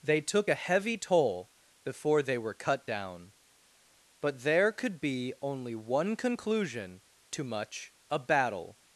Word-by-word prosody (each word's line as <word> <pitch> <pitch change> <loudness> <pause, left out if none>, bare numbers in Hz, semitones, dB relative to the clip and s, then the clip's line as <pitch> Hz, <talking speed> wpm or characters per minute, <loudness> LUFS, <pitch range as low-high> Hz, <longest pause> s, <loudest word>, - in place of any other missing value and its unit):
They 155 0 +4
took 205 +7 +2
a - - +5
heavy 200 +5 +1
toll 165 - +2 0.3
before 150 0 +2
they 130 -2 0
were 110 -2 -5
cut 135 +5 -1
down, 95 -1 -7 0.9
but 140 -4 -2
there 175 +8 +6
could 215 - -5
be 130 -3 -2
only 130 -4 -5
one 125 - 0
conclusion 205 - -2 0.3
to 155 - -4
much 110 -5 -7 0.2
a - - 0
battle. - - +1
140 Hz, 140 wpm, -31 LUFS, 115-190 Hz, 0.9 s, there